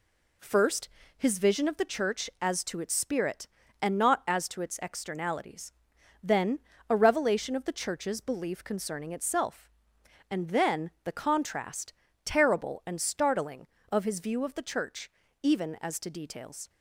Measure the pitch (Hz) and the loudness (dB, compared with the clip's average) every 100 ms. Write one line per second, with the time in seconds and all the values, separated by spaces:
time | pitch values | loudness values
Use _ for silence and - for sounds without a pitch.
0 | _ _ _ _ - 202 233 - - - | _ _ _ _ 2 4 4 2 -8 -20
1 | - _ 269 190 202 202 294 311 381 - | -20 _ 0 4 2 4 0 -2 -6 -2
2 | 190 220 - _ 185 180 - 170 165 - | -2 -2 -8 _ -2 -2 -4 -6 -4 -4
3 | - 285 165 - - _ _ _ 202 196 | 0 0 0 -2 -14 _ _ _ 0 4
4 | 233 269 - 180 - - 170 - 175 - | 4 4 2 -2 -2 -6 -8 -6 -8 -8
5 | - 156 175 160 - - - _ _ _ | -10 -6 -4 -4 -8 -16 -18 _ _ _
6 | _ _ 185 202 185 285 _ - - 214 | _ _ 2 4 4 -2 _ -20 0 6
7 | 220 262 262 214 - 262 262 - - 175 | 8 6 2 0 0 -4 -4 -4 -6 -4
8 | 190 220 - 214 170 180 - 202 - 151 | -4 -4 -4 -4 -4 -6 -6 -6 -4 -8
9 | 151 175 - 349 - - _ _ _ _ | -8 -6 0 0 0 -6 _ _ _ _
10 | _ _ _ 190 165 214 349 160 165 _ | _ _ _ -4 0 2 2 0 -4 _
11 | - - 294 302 - 147 - - - _ | -10 -4 0 2 0 -6 -8 -10 -12 _
12 | _ _ - 302 294 175 139 139 - 175 | _ _ 0 4 6 4 0 -8 -8 -4
13 | - - 285 240 147 131 - _ _ 208 | -4 2 2 2 -2 -8 -18 _ _ 0
14 | 202 190 214 240 277 294 - 240 156 - | 0 -4 -4 -2 -2 -6 -4 -4 -4 -8
15 | - _ _ _ 285 294 160 - 165 160 | -16 _ _ _ 2 2 0 -6 -8 -6
16 | 175 165 151 - 123 143 - _ | -8 -10 -12 -12 -12 -14 -16 _